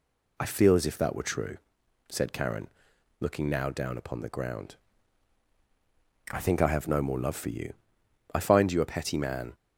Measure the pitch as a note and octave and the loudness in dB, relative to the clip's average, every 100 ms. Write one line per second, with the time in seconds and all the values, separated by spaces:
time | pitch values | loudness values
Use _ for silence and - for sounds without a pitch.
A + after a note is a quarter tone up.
0 | _ _ _ _ - - G2+ F2+ D2+ - | _ _ _ _ -6 6 6 6 2 -2
1 | E2 - - - G#1+ - _ _ _ _ | -4 -2 -6 -6 -6 -12 _ _ _ _
2 | _ - B1+ - C2 G#1+ - _ _ _ | _ -4 -4 -2 -4 -4 -10 _ _ _
3 | _ _ - - D2 C#2 C2+ C2 B1+ A#1+ | _ _ -4 -2 -2 0 -2 -4 -6 -6
4 | - A#1+ A#1 C#2+ B1 A1 G1+ - _ _ | -8 -8 -8 -6 -6 -8 -12 -20 _ _
5 | _ _ _ _ _ _ _ _ _ _ | _ _ _ _ _ _ _ _ _ _
6 | _ _ - - - F2 D2+ D2+ D2+ D2 | _ _ -10 -4 0 2 2 2 0 0
7 | C#2 B1+ C2 - - A1+ - - _ _ | 0 -2 -4 -4 -8 -8 -10 -12 _ _
8 | _ _ - - - G2+ G2 F2 D2+ - | _ _ -6 -4 6 8 8 2 0 -4
9 | - D#2 C#2 C2 A#1+ - _ | -4 -2 -2 -4 -8 -14 _